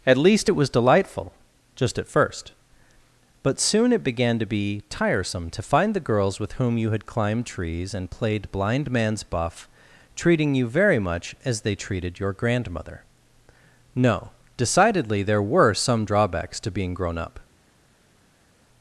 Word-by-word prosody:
At 130 0 +7
least 195 +8 +5
it 205 - +4
was 140 -3 +2
delightful 130 +10 +3 0.4
just - - -2
at - - -5
first, - - 0 0.9
but - - -1
soon 235 +3 +4
it 225 - +1
began 120 -2 +1
to 110 - -3
be 100 0 -4
tiresome 95 - -2
to 110 - -9
find 195 - +2
the 195 - -1
girls 100 -6 0
with 105 -2 -8
whom 120 -2 -1
you 110 -1 -1
had 110 -1 -3
climbed 110 +1 -2
trees 90 0 -7
and 90 -2 -8
played 105 -5 -4
blind 120 +8 -2
man's 110 -4 0
buff 85 -1 -6 0.5
treating 155 -4 +3
you 130 -2 +1
very 185 - +4
much 85 -3 -5
as 115 -4 -2
they 105 -2 -2
treated 90 -2 -7
your 100 0 -3
grandmother. 120 -4 -4 0.9
No; 125 -4 +1 0.3
decidedly 120 - +3
there 105 0 +1
were 175 - +5
some 115 -4 +1
drawbacks 105 -1 0
to - - -6
being 90 -3 -4
'grown 85 -2 -4
up'! 85 - -9
110 Hz, 155 wpm, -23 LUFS, 100-130 Hz, 0.9 s, At